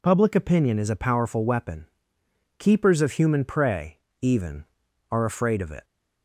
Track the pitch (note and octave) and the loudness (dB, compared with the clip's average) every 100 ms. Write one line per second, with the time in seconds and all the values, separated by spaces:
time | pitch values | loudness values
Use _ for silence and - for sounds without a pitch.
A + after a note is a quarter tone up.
0 | F3+ F#3 G#3+ F#3+ - F3 C3+ G#2+ G#2 G#2+ | 4 4 4 2 2 2 2 0 -2 -2
1 | B2+ A#2+ A#2 A2+ A2 A#2+ - D#2 D#2+ _ | 0 0 -2 -2 -2 -2 -6 -12 -16 _
2 | _ _ _ _ _ _ G3 G#3+ G3+ D#3+ | _ _ _ _ _ _ 2 4 4 2
3 | D3 - D#3+ D3 C3 D#3 C#3 F2+ D#2 _ | 0 2 2 2 -2 -2 0 -2 -8 _
4 | _ _ B2+ B2 E2+ D2 - _ _ _ | _ _ -2 0 -2 -10 -16 _ _ _
5 | _ A2+ A2+ - A#2+ A2 E2+ D2 _ _ | _ -4 -4 -2 -2 -2 -4 -12 _ _
6 | _ _ | _ _